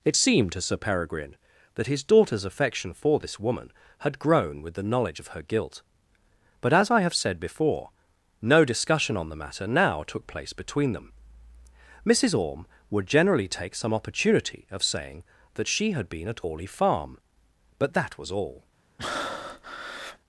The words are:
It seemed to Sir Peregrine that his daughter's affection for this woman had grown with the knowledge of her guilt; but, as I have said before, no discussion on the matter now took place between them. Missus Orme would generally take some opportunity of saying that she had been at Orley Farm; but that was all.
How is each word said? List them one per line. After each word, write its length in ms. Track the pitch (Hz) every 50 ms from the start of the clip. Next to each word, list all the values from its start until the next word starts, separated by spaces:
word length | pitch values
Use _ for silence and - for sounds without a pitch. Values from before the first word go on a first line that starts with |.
| _
It 140 | 156 -
seemed 380 | - - 269 240 165 110 87
to 100 | - 92
Sir 140 | - - 104
Peregrine 600 | - - 110 98 87 85 78 82 78 73 69 73 _ _ _ _ _ _ _ _
that 140 | - 117 123
his 160 | 143 139 -
daughter's 400 | - 220 220 208 - 123 101 95
affection 480 | 95 - - 147 123 - - - 92
for 260 | 85 - - 147 151 120
this 220 | - - - -
woman 320 | 98 120 120 - - 62 _ _ - - _ _
had 220 | - 147 139 -
grown 420 | - 147 165 147 98 78 73 71
with 120 | 76 82 82
the 80 | 98
knowledge 360 | 98 104 120 127 117 87 76 -
of 100 | 82 -
her 140 | - 85
guilt; 400 | 78 - 110 110 87 - - - _ _ _ _ _ _ _ _ _ _ _ _ _ _ _ _
but, 120 | - 123
as 160 | 147 180 208 -
I 120 | 240 220
have 140 | 180 170 -
said 260 | - - 113 90 78
before, 500 | 82 82 - - 156 151 98 69 58 - _ _ _ _ _ _ _ _ _ _
no 240 | - 113 143 165 156
discussion 520 | 123 110 - - - 160 147 - - 117
on 120 | 95 82 80
the 80 | 78
matter 300 | 78 76 73 - - 98
now 380 | 104 120 160 196 151 90 78 76
took 240 | - - 82 - -
place 240 | - 78 69 -
between 400 | - - 92 - - 147 147 131
them. 220 | 101 - - - - - - - - - - - - - - - _ _ - - - - -
Missus 300 | 208 233 - - 233 170
Orme 340 | 110 87 73 69 78 95 - _ _ _ _
would 180 | 104 101 98 90
generally 400 | - 151 175 202 190 123 98 92
take 260 | - - 90 95 -
some 180 | - - 110
opportunity 760 | 110 110 - - - - - 208 220 135 - - - - - _
of 140 | 98 95 -
saying 400 | - - 85 71 67 69 85 - _ _ _ _ _ _
that 120 | - 110
she 240 | - - - 208 220
had 180 | 190 139 92 -
been 200 | 85 80 82 107
at 180 | 117 - -
Orley 220 | 85 78 78 90
Farm; 520 | 92 - - 190 196 143 85 71 64 64 - _ _ _ _ _ _ _ _ _ _ _ _
but 140 | - 139 -
that 240 | 190 147 - -
was 120 | - 73 -
all. 360 | 92 104 92 71 64 - _ _ _ _ _ _ _ - - - - - - - - - - - - - - - - - - - - - - - - _ _